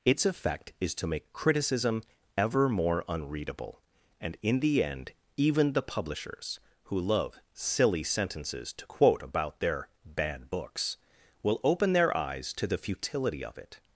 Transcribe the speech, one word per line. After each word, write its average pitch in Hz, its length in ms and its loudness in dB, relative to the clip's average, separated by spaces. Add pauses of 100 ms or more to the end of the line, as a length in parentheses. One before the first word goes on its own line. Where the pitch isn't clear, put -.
Its 131 200 4
effect - 540 -2
is 92 160 -2
to - 120 -4
make 78 240 -4
criticism 123 720 0 (340)
ever 127 300 2
more 85 400 2
unreadable, 73 760 -6 (380)
and 82 220 -6
in 120 180 2
the 143 240 2
end 67 280 -6 (260)
even 147 360 4
the 139 80 2
publishers, - 800 -8 (260)
who 98 140 -2
love 90 400 0 (140)
silly 95 500 0
sentences 78 720 -4
to - 120 -16
quote - 360 6
about 78 380 -4
their 78 300 -2 (160)
bad 73 460 -4
books, - 480 -6 (460)
will 104 200 0
open 170 300 2
their 175 220 4
eyes 69 380 -4
to - 140 -2
the 90 100 0
futility 104 680 -4
of 55 140 -10
it. - 220 -16 (160)